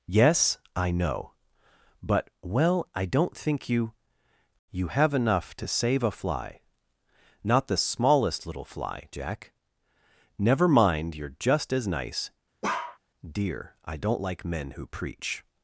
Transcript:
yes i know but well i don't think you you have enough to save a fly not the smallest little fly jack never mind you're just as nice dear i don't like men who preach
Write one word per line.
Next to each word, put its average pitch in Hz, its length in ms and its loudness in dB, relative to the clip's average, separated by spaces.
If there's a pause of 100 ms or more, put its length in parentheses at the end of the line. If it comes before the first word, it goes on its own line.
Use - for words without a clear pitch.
yes 117 500 4 (180)
i 90 160 0
know 85 420 -2 (680)
but - 300 0 (100)
well 160 540 2
i 95 100 0
don't 135 320 2
think - 320 -2
you 117 240 0 (760)
you 90 160 -2
have 143 260 2
enough 113 440 0
to - 100 -8
save 127 340 0
a 113 80 2
fly 65 520 -6 (800)
not 117 240 2
the 95 100 0
smallest 120 720 2
little 71 180 -8
fly - 460 -8
jack 71 420 -8 (840)
never 135 320 4
mind 82 460 4
you're 73 240 -10
just 135 340 0
as 127 120 -2
nice 69 460 -4 (1000)
dear 80 540 -6
i 76 140 -8
don't 90 240 -2
like 92 260 -6
men 80 280 -6
who - 140 -10
preach - 600 -10 (180)